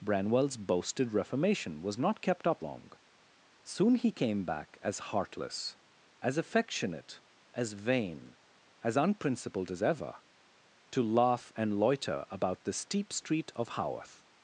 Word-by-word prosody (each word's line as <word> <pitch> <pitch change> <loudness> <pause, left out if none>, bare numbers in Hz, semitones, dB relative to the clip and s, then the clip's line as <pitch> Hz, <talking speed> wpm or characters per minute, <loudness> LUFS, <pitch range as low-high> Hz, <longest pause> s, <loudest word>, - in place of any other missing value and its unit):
Branwell's 115 +7 +2
boasted 105 +5 0
reformation 130 - +1
was 100 +3 -3
not 210 - +1
kept 180 -1 +1
up 165 - +2
long. 65 - -11 0.7
Soon 230 +8 +4
he 235 -1 +3
came 105 - 0
back - - -6
as - - -3
heartless, - - -3 0.5
as 125 +6 0
affectionate, 165 - -1 0.3
as 120 -3 -3
vain, 100 - -1 0.5
as 115 0 0
unprincipled 140 - +1
as 90 - -6
ever, - - +1 0.7
to 130 - +2
laugh 120 +2 +3
and 105 -2 0
loiter 135 +6 +2
about - - -2
the - - -1
steep 200 +1 -2
street 160 0 -1
of 120 -1 -3
Haworth. - - -5
120 Hz, 135 wpm, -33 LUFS, 100-160 Hz, 0.7 s, Soon